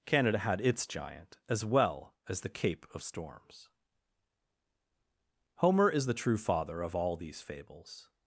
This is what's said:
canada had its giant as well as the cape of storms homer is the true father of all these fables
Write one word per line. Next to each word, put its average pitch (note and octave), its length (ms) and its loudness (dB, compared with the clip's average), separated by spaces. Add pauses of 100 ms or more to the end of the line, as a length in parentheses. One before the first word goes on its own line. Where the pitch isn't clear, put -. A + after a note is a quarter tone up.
canada A#2+ 340 4
had G2 220 0
its - 240 2
giant C#2+ 520 -10 (100)
as A2 180 -2
well G#2+ 500 2 (120)
as F#2+ 140 -6
the - 80 -8
cape - 440 -4
of - 100 -12
storms - 680 -14 (1900)
homer F#3+ 340 6
is C#3 180 0
the B2 80 0
true A#2 240 2
father E2+ 440 -2
of E2+ 120 -4
all F2 220 0
these D#2+ 260 -12
fables C#2+ 680 -16 (160)